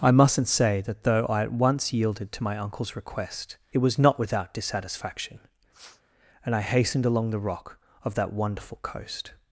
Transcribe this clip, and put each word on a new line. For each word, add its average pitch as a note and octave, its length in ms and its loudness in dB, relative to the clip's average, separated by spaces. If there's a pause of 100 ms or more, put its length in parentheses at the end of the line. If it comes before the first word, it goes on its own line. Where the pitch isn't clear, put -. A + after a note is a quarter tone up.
I C3 60 6
mustn't C3+ 380 6
say G#2 340 2
that G#2 220 -8
though A2+ 240 2
I G#2+ 160 0
at A2 100 -4
once B2+ 400 0
yielded A2 380 -2
to - 120 -8
my G#2 140 -4
uncle's G#2+ 380 -6
request, - 600 -10 (140)
it - 60 0
was B2+ 220 2
not C#3 180 8
without G#2 360 -2
dissatisfaction, - 840 -8 (1040)
and A#2+ 80 -2
I A2 80 0
hastened B2 440 2
along A2+ 260 0
the G#2+ 80 -2
rock G2 400 -8 (240)
of G#2 120 -6
that G2 180 -2
wonderful G#2 500 -4
coast. - 500 -10 (180)